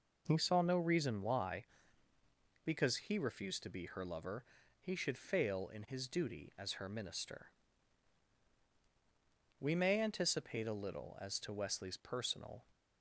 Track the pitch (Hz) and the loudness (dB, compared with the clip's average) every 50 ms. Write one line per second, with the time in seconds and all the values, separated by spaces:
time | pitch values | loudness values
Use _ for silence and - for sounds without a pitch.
0 | _ _ _ _ _ - 156 160 - - 185 180 175 175 180 180 170 170 170 160 | _ _ _ _ _ 2 4 4 6 6 6 6 6 6 4 4 6 6 4 4
1 | 147 135 113 101 95 107 127 127 95 92 87 92 - _ - - - - _ _ | 4 2 0 2 2 2 2 2 2 0 -2 -4 -6 _ -20 -20 -20 -20 _ _
2 | _ _ _ _ _ _ _ _ _ _ _ _ _ 160 156 - 156 127 120 - | _ _ _ _ _ _ _ _ _ _ _ _ _ -2 2 4 4 2 2 0
3 | - - 208 208 147 117 - - 101 95 90 - - 92 87 95 85 - - 95 | -2 -2 0 2 2 0 -2 -2 -6 -4 -4 -4 -6 -6 -6 -6 -6 -6 -6 -6
4 | 92 87 85 80 - 92 101 127 - - - - - - _ _ - - 185 175 | -4 -4 -4 -4 -4 -4 -6 -6 -8 -14 -20 -20 -20 -20 _ _ -6 -6 -4 -2
5 | - - 123 - - - - 185 139 104 95 95 98 - - 107 110 - 135 131 | 0 -2 -2 -4 -2 0 2 4 4 4 2 0 -2 -4 -6 -10 -8 -6 -6 -6
6 | 131 127 - 180 165 113 - - 123 113 - - 101 98 - - 98 95 104 113 | -6 -2 -2 -2 0 0 -4 -6 -10 -12 -12 -8 -6 -6 -4 -4 -4 -4 -4 -4
7 | 104 85 - - - - - - - - _ _ _ _ _ _ _ _ _ _ | -6 -4 -6 -6 -6 -6 -8 -12 -12 -16 _ _ _ _ _ _ _ _ _ _
8 | _ _ _ _ _ _ _ _ _ _ _ _ _ _ _ _ _ _ _ _ | _ _ _ _ _ _ _ _ _ _ _ _ _ _ _ _ _ _ _ _
9 | _ _ _ _ _ _ _ _ _ _ _ _ 143 143 165 175 180 190 202 214 | _ _ _ _ _ _ _ _ _ _ _ _ 0 2 2 4 4 4 4 4
10 | 220 214 202 - 180 165 - 156 - - - 117 110 113 107 101 101 95 85 71 | 2 0 0 0 0 2 2 0 -2 -2 -4 -2 0 0 -2 -2 -2 -4 -4 -4
11 | 60 - - - 98 98 - - - - 104 101 101 95 - - 98 95 90 - | -8 -8 -10 -8 -6 -4 -4 -4 -4 -4 -2 -2 -2 -2 -2 -4 -4 -8 -8 -10
12 | _ - - 127 120 - - - - - - 117 - - _ _ _ _ _ _ | _ -4 -4 -2 -2 -2 -4 -4 -6 -10 -12 -12 -14 -20 _ _ _ _ _ _